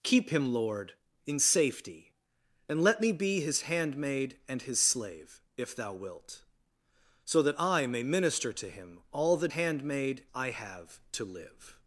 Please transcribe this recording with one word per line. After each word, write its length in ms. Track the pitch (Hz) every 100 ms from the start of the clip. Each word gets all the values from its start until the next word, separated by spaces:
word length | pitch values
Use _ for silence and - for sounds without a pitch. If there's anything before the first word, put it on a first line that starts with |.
Keep 260 | - 247 -
him, 240 | 156 135
Lord, 400 | 120 113 104 98 - _ _
in 140 | - 143
safety, 720 | - 185 143 - - 80 - _ _ _ _ _ -
and 160 | 151
let 180 | 190 214
me 100 | 226
be 300 | 170 196 196
his 200 | 151 143
handmaid 760 | - 170 156 139 143 135 131 - -
and 140 | 131
his 180 | 135 120
slave, 640 | - 127 104 80 78 - _ -
if 180 | 120
Thou 180 | - 107
wilt, 500 | 95 95 85 - - _ _ _ _ _ _ _ _ -
so 160 | 160
that 180 | 143 143
I 260 | 175 175 127
may 180 | 120
minister 500 | 127 180 170 - 123
to 160 | - 95
him 300 | 90 90 85 _
all 260 | 143 160 170
the 100 | 165
handmaid 760 | 160 170 151 143 139 135 131 -
I 180 | 127 127
have 500 | 113 104 92 85 - _
to 120 | -
live." 540 | 101 90 - - - -